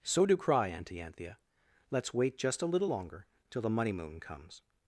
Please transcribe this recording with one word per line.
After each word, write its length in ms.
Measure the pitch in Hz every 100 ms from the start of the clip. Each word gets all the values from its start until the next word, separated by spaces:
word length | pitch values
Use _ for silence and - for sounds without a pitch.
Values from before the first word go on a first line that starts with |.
So 220 | - -
do 100 | 196 185
cry, 300 | - 135 98
Auntie 300 | 85 87 87
Anthea 380 | 85 - 87 - _ _ _ _ _
let's 220 | 135 -
wait 240 | 123 131 -
just 240 | 131 -
a 40 |
little 240 | 170 180 196
longer 400 | 110 87 98 - _ _
till 120 | 127
the 80 | 110
Money 220 | 113 113
Moon 280 | 92 80 80
comes." 420 | - 73 85 - _ _